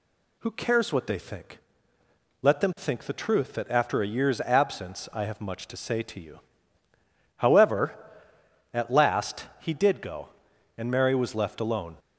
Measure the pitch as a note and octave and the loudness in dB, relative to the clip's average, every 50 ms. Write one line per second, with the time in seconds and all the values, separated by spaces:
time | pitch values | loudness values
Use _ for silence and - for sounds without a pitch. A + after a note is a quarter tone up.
0 | _ _ _ _ _ _ _ _ - A3+ - - - - A#3+ A#3+ A3+ - - C3 | _ _ _ _ _ _ _ _ -6 -6 -6 -4 -2 2 2 2 2 2 -2 -2
1 | - - G#2+ F2+ - - G#2 F2 - _ - - _ _ _ _ _ _ _ _ | 0 -2 -6 -6 -6 -10 -12 -12 -12 _ -20 -20 _ _ _ _ _ _ _ _
2 | _ _ _ _ _ _ _ _ - C3+ D3 D3 - F#3+ F3+ - - - B2 A2+ | _ _ _ _ _ _ _ _ 4 4 4 4 0 -2 -2 -4 -4 -4 -4 -4
3 | - - C3+ - - - A3 F3 C3 - - A2+ G#2 - B2 A#2+ A#2+ - - A#2+ | -4 -8 -8 -6 -2 0 0 0 0 -2 -6 -8 -6 0 2 0 2 2 0 -2
4 | G#2 G2+ G#2+ B2 C#3 C#3 B2 G#2 - A#2 B2 C3+ D3 D3 - - F#2+ F2+ F#2+ - | 0 0 0 0 0 0 0 -2 0 2 4 4 4 2 -2 -10 -10 -10 -10 -12
5 | - - - A2+ G#2 G#2 G#2+ - G#2+ G2 F2+ - - - - - - - A#2+ A2+ | -14 -10 -6 -6 -4 -4 -6 -6 -6 -8 -8 -8 -10 -14 -14 -14 -6 -4 -4 -4
6 | A2+ - - G2+ E2 D#2 C#2+ A#1 _ _ _ _ _ _ _ _ _ _ _ _ | -4 -6 -10 -14 -14 -14 -18 -20 _ _ _ _ _ _ _ _ _ _ _ _
7 | _ _ _ _ _ _ _ - - B2 D3 F#3+ G#3+ - A2 G2 B2 E3 - - | _ _ _ _ _ _ _ 2 4 6 8 8 8 6 4 -2 -2 -2 -4 -16
8 | - - - - - - _ _ _ _ _ _ _ _ - A#2+ A2+ - B2 D3 | -20 -20 -20 -20 -20 -20 _ _ _ _ _ _ _ _ -4 -4 -2 2 4 4
9 | D3 A2 F#2 G#2 - - - - - - - - - E3 D#3 - G3 G3+ F3 A#2 | 6 6 4 0 -2 -4 -10 -12 -16 -18 -20 -10 -6 -6 -2 2 2 2 2 0
10 | G2+ F#2+ D#2+ D2 C#2 - _ _ _ _ _ _ _ _ _ - A2+ A#2+ B2+ C3 | -8 -10 -10 -10 -12 -14 _ _ _ _ _ _ _ _ _ -8 -4 -2 2 2
11 | C3 C3 C3+ C3 B2 A2 - G#2+ G#2 F#2+ - - A2+ A2 A#2 G#2 F2 E2 D#2+ D#2 | 4 4 4 2 0 -2 0 -2 -2 -2 -2 -4 -2 -2 -2 -2 -4 -8 -14 -18
12 | _ _ _ | _ _ _